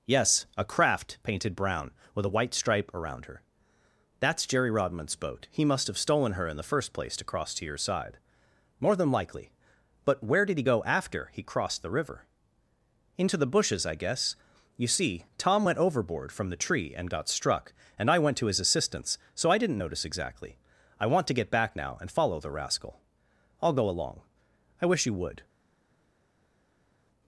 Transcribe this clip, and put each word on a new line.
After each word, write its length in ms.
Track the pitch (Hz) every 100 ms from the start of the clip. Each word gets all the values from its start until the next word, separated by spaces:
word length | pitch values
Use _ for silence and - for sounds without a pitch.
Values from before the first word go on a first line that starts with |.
"Yes 420 | - 131 113 - - -
a 80 |
craft 540 | - - 156 95 - -
painted 340 | - 98 110
brown, 360 | 87 98 85 67 - -
with 100 | -
a 100 | 98
white 200 | 104 123
stripe 360 | - - 104 101
around 320 | 87 80 64
her." 180 | - - _ _ _ _ _ _ _ _
"That's 280 | 135 165 -
Jerry 240 | 131 127
Rodman's 440 | 110 90 85 76
boat. 320 | - 73 60 -
He 120 | -
must 220 | 147 135
have 120 | - 101
stolen 360 | - 151 123
her 140 | 92 82
in 100 | 73
the 60 |
first 280 | - 143 -
place 240 | - 62 -
to 60 |
cross 300 | - 90 78
to 100 | -
your 120 | 80 76
side." 400 | - 90 55 - _ _ _ _ _ _
"More 160 | 151
than 160 | 196 156
likely." 400 | 117 90 - - _ _ _ _ _
"But 200 | - 135
where 200 | 107 170
did 140 | 202 160
he 60 |
go 240 | 127 113
after 440 | - 170 - 85 -
he 100 | -
crossed 380 | - 131 98 -
the 100 | 82
river?" 360 | 123 156 - _ _ _ _ _ _ _ _ _ -
"Into 180 | 185
the 180 | 180 135
bushes, 320 | 202 202 95
I 100 | 85
guess. 420 | 80 92 127 - - _ _ _ -
You 100 | 120
see, 380 | - 160 87 - -
Tom 280 | 185 208
went 160 | 196 143
overboard 520 | 180 139 87 80 67
from 200 | - 95
the 60 | 87
tree 360 | - 160 80
and 160 | 78 90
got 180 | 80 -
struck, 460 | - 143 98 - _ - -
and 140 | 113
I 80 | 175
went 180 | 151 120
to 100 | 110
his 120 | 98
assistance, 580 | 104 165 - - - - -
so 160 | - 165
I 80 | 208
didn't 220 | 220 113
notice 280 | 85 82
exactly. 540 | 82 85 65 - - - _ _ _ _
I 80 | 107
want 220 | 170 -
to 60 |
get 160 | 123 101
back 260 | 117 110 -
now 220 | 67 60
and 100 | 90
follow 300 | - 147 78
the 100 | 73
rascal." 480 | 73 67 - - - _ _ _ _ _ _
"I'll 100 | 170
go 160 | 135 104
along." 340 | 87 67 - _ _ _ _ _ _
"I 60 | 175
wish 200 | 180 127
you 80 |
would." 280 | 98 80 - - _ _ _ _ _ _ _ _ _ _ _ _ _ _ _ _ _